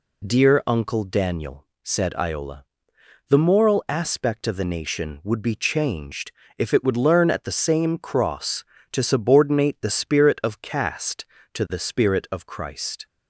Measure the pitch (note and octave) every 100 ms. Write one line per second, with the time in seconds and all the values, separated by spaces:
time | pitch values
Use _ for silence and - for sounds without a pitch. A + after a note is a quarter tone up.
0 | _ _ G2 B2 C3+ C#3+ - A#2 A2 A2+
1 | F#2+ G2+ F#2 E2+ D2 C#2+ _ _ - -
2 | F#2 - E2+ D#2 C#2+ C2+ _ _ _ _
3 | _ _ _ C#3 E3 G3+ A3 G#3 - D#3
4 | E3 - A#2+ A2 - F#2 F2+ E2+ D#2 -
5 | D#2 C#2+ F#2+ A2+ A2 A2 - D#3 D3+ E2
6 | C#2+ - - _ _ _ - C#3+ C3 A#2
7 | C#3+ E3+ E3+ - - - - D#3 E3 E3+
8 | - C3+ F#2+ C#2+ - - _ _ _ -
9 | B2 B2+ G#2+ C#3 D3 C#3+ C#3+ - - -
10 | - C#3+ D3 - A#2 G#2 - D3 F#2+ -
11 | - - - _ _ - G2+ F2+ - -
12 | G#2 F#2+ - F#2 - - D2+ C2+ - -
13 | - _